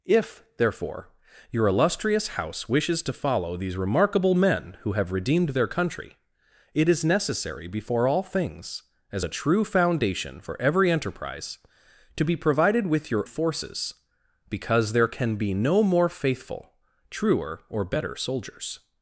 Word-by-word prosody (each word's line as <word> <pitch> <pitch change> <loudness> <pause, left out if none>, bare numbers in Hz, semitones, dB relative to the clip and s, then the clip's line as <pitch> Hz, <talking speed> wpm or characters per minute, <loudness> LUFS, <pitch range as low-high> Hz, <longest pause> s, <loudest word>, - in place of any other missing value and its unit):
If, - - +2
therefore, - - -2 0.4
your 110 -2 +2
illustrious 210 - +2
house - - -4
wishes 155 +7 +2
to 135 - -3
follow 115 -13 -1
these 95 0 -5
remarkable 185 - +3
men 185 -1 +2
who 105 -4 -3
have 100 -4 -1
redeemed 145 - +1
their 130 -2 +1
country, 175 -2 -4 0.6
it 155 +2 +3
is 170 -2 +4
necessary 180 - 0
before 115 +5 -1
all 180 +8 +2
things, 185 -2 -5 0.3
as - - -2
a - - -3
true 185 +9 +2
foundation 175 - +1
for - - -10
every 180 +8 +4
enterprise, 165 -4 -4 0.6
to 160 - +1
be 170 +1 +1
provided 170 +8 +3
with 155 -4 -1
your 105 -3 -1
forces, 160 +4 -3 0.5
because 115 -1 0
there 115 -1 +5
can 115 -4 -2
be 100 -2 -2
no 145 - +4
more 175 -3 +4
faithful, 135 -6 -4 0.4
truer, - - -1
or - - -3
better - - -3
soldiers. - - -4
155 Hz, 145 wpm, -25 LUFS, 115-180 Hz, 0.6 s, there